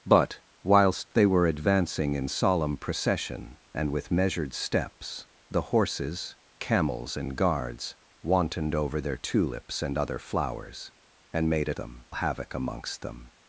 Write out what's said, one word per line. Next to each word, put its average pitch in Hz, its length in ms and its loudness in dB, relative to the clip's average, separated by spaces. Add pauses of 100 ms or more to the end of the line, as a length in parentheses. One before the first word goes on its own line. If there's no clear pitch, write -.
But, 98 360 6 (220)
whilst 98 500 4
they 107 120 6
were 92 200 6
advancing 80 680 2
in 69 140 -2
solemn 80 500 0
procession 62 800 -4 (160)
and 73 180 0
with 71 200 -2
measured 87 420 0
steps, - 720 -4 (220)
the 90 120 0
horses, 87 720 -2 (240)
camels, 71 560 0
and 69 200 -6
guards 65 600 -2 (280)
wantoned 82 520 0
over 76 260 0
their 69 160 -4
tulips - 640 -2
and 71 160 -2
other 65 220 -2
flowers, 60 720 -6 (420)
and 82 160 2
made 78 200 0
a 73 60 -2
them 60 380 -10
havoc 69 420 -4
amongst 60 460 -6
them. 60 300 -10 (180)